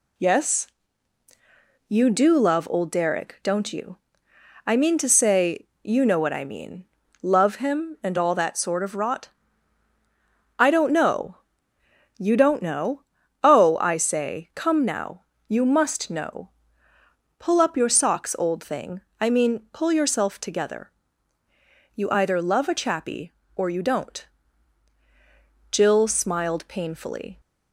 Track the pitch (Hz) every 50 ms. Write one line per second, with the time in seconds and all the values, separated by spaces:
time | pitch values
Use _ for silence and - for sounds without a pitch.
0 | _ _ _ _ 185 180 185 269 311 - - - - _ _ _ _ _ _ _
1 | _ _ _ _ _ _ _ _ _ _ _ _ _ _ _ _ _ _ 202 220
2 | 247 262 202 - 269 320 339 302 226 175 165 170 170 - - 175 175 156 - 175
3 | 170 160 - - - - - _ _ 196 196 214 208 - - - - - 185 _
4 | _ _ _ _ _ _ _ - _ - - - _ - 226 247 294 330 339 311
5 | - 247 - - 247 214 196 190 180 170 - - - _ _ _ _ - 220 262
6 | 269 226 185 165 156 147 143 143 139 139 - 78 - - - 180 180 _ _ _
7 | _ _ _ _ - 180 190 185 190 208 208 - 247 277 285 302 330 320 311 _
8 | - 190 180 175 170 175 175 170 165 160 - - - 180 175 180 190 196 196 196
9 | 208 233 262 - - _ _ _ _ _ _ _ _ _ _ _ _ _ _ _
10 | _ _ _ _ _ _ _ _ _ _ _ - 240 277 311 330 311 262 285 330
11 | 294 185 - - - - 185 _ _ _ _ _ _ _ _ _ _ _ _ _
12 | _ _ _ _ 185 202 233 233 269 285 302 - - 165 147 143 160 214 285 -
13 | _ _ _ _ _ _ _ _ - 285 302 233 185 160 160 - - 175 170 165
14 | - - - 151 147 - 90 160 165 _ _ - - 330 320 311 269 202 156 -
15 | - - - - _ _ _ _ _ _ 214 233 254 254 269 311 302 294 - -
16 | - - 170 156 - - - - 185 _ _ _ _ _ _ _ _ _ _ _
17 | _ _ _ _ _ _ _ _ - - 349 339 330 320 - - 240 240 - -
18 | 285 226 165 - - - - - 175 165 165 160 - - 151 - - - 180 190
19 | _ _ _ _ 214 233 240 247 240 233 233 220 - _ - - 320 330 330 311
20 | 302 269 - 233 202 196 - - - - 165 180 151 - - - - _ _ _
21 | _ _ _ _ _ _ _ _ _ _ _ _ _ _ _ _ _ _ _ -
22 | 202 - - 202 196 185 190 175 170 175 190 247 285 - 339 - - 247 175 160
23 | - - - - 170 175 _ _ _ _ _ - 190 180 175 180 175 - 262 -
24 | - - _ - - _ _ _ _ _ _ _ _ _ _ _ _ _ _ _
25 | _ _ _ _ _ _ _ _ _ _ _ _ _ _ - - 208 208 214 214
26 | 220 220 - - - 190 175 175 170 170 165 165 - - - 196 170 165 160 -
27 | - - - - - - 185 - _ _ _ _ _ _